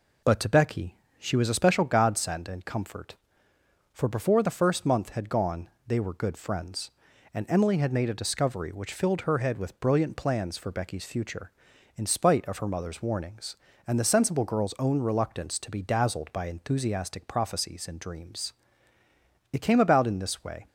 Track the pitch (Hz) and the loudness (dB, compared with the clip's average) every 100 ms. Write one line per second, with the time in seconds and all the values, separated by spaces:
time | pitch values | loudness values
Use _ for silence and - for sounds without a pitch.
0 | _ _ - 110 110 151 151 - 92 - | _ _ 2 2 4 4 4 -2 -8 -12
1 | _ _ - 123 117 117 180 - 151 113 | _ _ -2 2 2 4 4 4 4 4
2 | 113 98 - 82 85 90 - 110 98 101 | 4 2 -4 -6 -6 -10 -6 -6 -6 -10
3 | - - _ _ _ _ _ _ _ - | -16 -20 _ _ _ _ _ _ _ -4
4 | 123 113 - 220 202 - 180 175 143 120 | -2 0 2 4 2 2 0 2 2 2
5 | 98 - 104 120 92 85 87 _ - 117 | 0 -6 -2 0 0 -4 -10 _ -2 -2
6 | 98 87 104 87 - 95 87 87 - _ | -2 -2 -4 -4 -6 -6 -6 -10 -12 _
7 | _ _ _ 110 104 180 208 185 143 123 | _ _ _ -8 0 2 4 2 2 2
8 | 120 110 - - 139 98 82 92 101 - | 0 -2 -6 0 0 0 -6 -6 -10 -2
9 | 185 190 - 147 131 117 95 - 131 147 | 0 0 0 0 0 -2 -6 -2 2 2
10 | 156 - 139 120 92 85 98 92 92 92 | 2 -2 -2 0 -2 -6 -8 -6 -6 -8
11 | - 120 110 - - _ _ _ _ - | -6 -6 -6 -8 -12 _ _ _ _ -6
12 | 104 - - 139 - 98 107 90 87 80 | -4 4 4 4 0 -4 -2 -2 -6 -6
13 | 117 104 82 110 - - _ _ - 120 | -2 -2 -4 -10 -14 -14 _ _ -2 0
14 | 113 214 233 151 107 110 101 - 135 143 | 4 4 4 0 0 0 0 0 0 0
15 | 117 110 110 - 85 - - 104 95 113 | 0 0 0 -4 -8 -8 -6 -8 0 2
16 | 120 80 78 90 87 85 - 135 123 98 | 2 0 -6 -6 -6 -6 -2 0 0 -2
17 | 92 - - 120 113 - - 90 - 82 | -4 -10 -4 -2 -2 -4 -6 -8 -10 -10
18 | 90 82 85 - - _ _ _ _ _ | -10 -10 -12 -10 -10 _ _ _ _ _
19 | _ _ _ _ _ - - 240 185 139 | _ _ _ _ _ -4 4 4 8 6
20 | 120 95 95 - 87 82 - | 6 0 -4 -8 -10 -14 -14